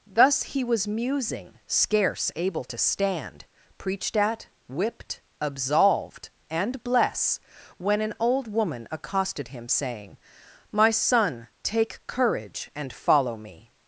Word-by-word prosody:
Thus 240 +8 +6
he 270 -2 -3
was 230 -5 0
musing, 240 +4 -3
scarce 210 -2 +3
able 170 -5 -2
to 120 -1 -9
stand, 170 - 0 0.3
preached 195 +3 -3
at, 215 +2 +1 0.2
whipped, 180 - -4 0.2
absolved, 145 +6 +1 0.2
and 200 +11 -2
bless, 245 0 +2 0.4
when 205 +3 +1
an 215 -1 -2
old 245 +2 +1
woman 200 - -2
accosted 190 -4 -3
him 120 -2 -12
saying: 120 -8 -1 0.5
"My 215 +2 +5
son, 215 - +2
take 225 +1 0
courage 250 -2 -1
and 145 -4 -6
follow 130 -6 +2
me." 105 -6 -16
195 Hz, 120 wpm, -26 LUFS, 140-225 Hz, 0.5 s, Thus